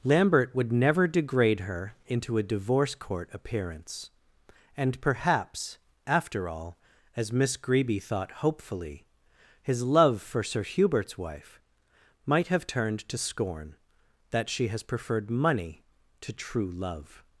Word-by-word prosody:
Lambert 140 Hz, -4 st, +5 dB
would 125 Hz, -3 st, 0 dB
never 150 Hz, +10 st, +5 dB
degrade 130 Hz, -, +3 dB
her 95 Hz, +2 st, -7 dB
into 120 Hz, -2 st, -1 dB
a -, -, +1 dB
divorce 125 Hz, +7 st, +1 dB
court 95 Hz, -9 st, -7 dB
appearance. 85 Hz, -8 st, -7 dB, 0.7 s
And 130 Hz, -2 st, -1 dB
perhaps, 135 Hz, -5 st, 0 dB, 0.3 s
after 90 Hz, -3 st, +1 dB
all, 80 Hz, +1 st, -11 dB, 0.4 s
as 115 Hz, -2 st, -3 dB
Miss 130 Hz, +2 st, +3 dB
Greeby 130 Hz, -6 st, +1 dB
thought 100 Hz, -1 st, -5 dB
hopefully, 95 Hz, -, -3 dB, 0.6 s
his 125 Hz, -2 st, -1 dB
love 140 Hz, -3 st, +7 dB
for -, -, -3 dB
Sir -, -, -3 dB
Hubert's 185 Hz, -, +1 dB
wife 75 Hz, -5 st, -11 dB, 0.7 s
might 150 Hz, +5 st, +3 dB
have 180 Hz, -2 st, +1 dB
turned 110 Hz, -3 st, -2 dB
to -, -, -4 dB
scorn 80 Hz, -4 st, -4 dB, 0.6 s
that 115 Hz, -1 st, 0 dB
she 125 Hz, -3 st, 0 dB
has 110 Hz, 0 st, -5 dB
preferred 110 Hz, -1 st, -4 dB
money 115 Hz, -, 0 dB, 0.4 s
to -, -, -9 dB
true 100 Hz, -6 st, -4 dB
love. 90 Hz, -4 st, -9 dB
115 Hz, 130 wpm, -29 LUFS, 95-135 Hz, 0.7 s, love